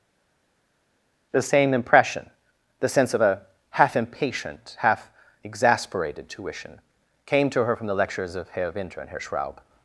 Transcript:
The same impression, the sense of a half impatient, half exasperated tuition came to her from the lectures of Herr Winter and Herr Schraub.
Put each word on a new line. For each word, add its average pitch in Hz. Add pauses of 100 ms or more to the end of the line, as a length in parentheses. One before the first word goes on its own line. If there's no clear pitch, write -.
(1300)
The 135
same 139
impression, 123 (520)
the 127
sense 127
of 113
a 98 (300)
half 139
impatient, 113
half - (340)
exasperated 104
tuition 80 (460)
came 143
to 127
her 113
from 113
the 98
lectures 92
of 87
Herr 90
Winter 85
and 71
Herr 80
Schraub. 69 (260)